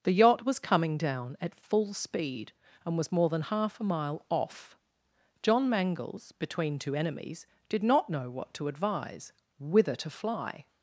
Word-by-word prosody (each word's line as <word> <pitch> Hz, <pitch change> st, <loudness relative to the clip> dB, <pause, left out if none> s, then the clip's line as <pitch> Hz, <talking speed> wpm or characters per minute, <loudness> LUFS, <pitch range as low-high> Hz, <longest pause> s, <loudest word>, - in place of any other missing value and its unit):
The 185 Hz, -, +3 dB
yacht 230 Hz, +5 st, +8 dB
was 270 Hz, -1 st, +1 dB
coming 165 Hz, -4 st, +2 dB
down 135 Hz, -3 st, -3 dB
at 170 Hz, -2 st, -5 dB
full 210 Hz, -1 st, 0 dB
speed, 135 Hz, -, -5 dB, 0.3 s
and 170 Hz, -1 st, -1 dB
was 160 Hz, -, -2 dB
more 170 Hz, -2 st, +4 dB
than 165 Hz, 0 st, -1 dB
half 215 Hz, +6 st, -2 dB
a -, -, -4 dB
mile 155 Hz, -6 st, -2 dB
off. -, -, -3 dB, 0.7 s
John 240 Hz, +4 st, +5 dB
Mangles, 185 Hz, -6 st, -2 dB
between 155 Hz, -2 st, -3 dB
two 140 Hz, 0 st, -4 dB
enemies, 155 Hz, +1 st, -4 dB, 0.2 s
did 215 Hz, 0 st, -1 dB
not 255 Hz, +2 st, +5 dB
know 140 Hz, -7 st, -4 dB
what 130 Hz, +1 st, -9 dB
to 145 Hz, -, -4 dB
advise, 195 Hz, +9 st, -4 dB, 0.3 s
whither 175 Hz, +11 st, +4 dB
to 160 Hz, -, -6 dB
fly! 220 Hz, +9 st, -5 dB
170 Hz, 165 wpm, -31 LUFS, 150-215 Hz, 0.7 s, yacht